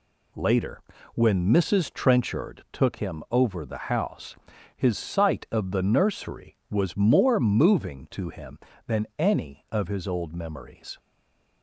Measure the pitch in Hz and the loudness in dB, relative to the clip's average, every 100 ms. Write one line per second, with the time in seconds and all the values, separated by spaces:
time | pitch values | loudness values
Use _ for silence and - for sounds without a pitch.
0 | _ _ _ 80 90 120 71 57 - - | _ _ _ -4 0 0 0 -12 -20 -20
1 | - - 113 95 90 147 - 196 160 - | -10 2 2 4 4 4 4 0 0 0
2 | 135 123 - 73 57 - _ - 131 - | 4 4 2 -6 -8 -14 _ 0 0 0
3 | 101 80 - 123 123 90 69 65 - 120 | -6 -6 -2 0 0 -2 -8 -10 -4 -4
4 | 82 - - - - - - _ 131 104 | -4 -10 -18 -20 -20 -20 -20 _ 0 0
5 | - - 196 113 - 110 95 92 95 120 | -4 0 2 0 -2 -4 -2 0 2 2
6 | 208 - - 58 - _ _ 104 95 - | 2 -2 -12 -12 -16 _ _ -2 -2 2
7 | 104 156 254 226 113 104 170 196 90 67 | 4 6 4 2 2 4 4 4 -2 -10
8 | 65 - 87 - 69 71 - - - 113 | -12 -8 -8 -8 -14 -16 -20 -20 -4 -2
9 | 107 - 180 175 76 69 _ 110 90 101 | -2 -2 0 0 -4 -14 _ -4 -2 -4
10 | 92 90 82 85 82 76 60 - - - | -4 -4 -4 -6 -8 -10 -14 -18 -20 -20
11 | _ _ _ _ _ _ | _ _ _ _ _ _